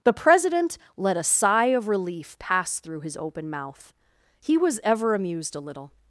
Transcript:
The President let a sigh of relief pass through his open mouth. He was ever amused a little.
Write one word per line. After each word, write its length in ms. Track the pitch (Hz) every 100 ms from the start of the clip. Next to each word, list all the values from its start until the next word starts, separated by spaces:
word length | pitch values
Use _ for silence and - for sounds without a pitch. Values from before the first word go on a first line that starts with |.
The 100 | -
President 640 | - 311 349 339 349 339 - _ -
let 180 | 190
a 80 | 175
sigh 440 | 160 - 202 220 247
of 200 | 254 214
relief 500 | 202 180 175 143 -
pass 400 | - 185 170 -
through 220 | 160 160
his 140 | 156 -
open 320 | 160 160 156
mouth. 420 | 147 139 - - _ _ _ _ _
He 180 | - 320
was 220 | 349 220
ever 300 | - 220 226
amused 420 | 208 185 170 156
a 40 | 147
little. 320 | 143 139 143 _ _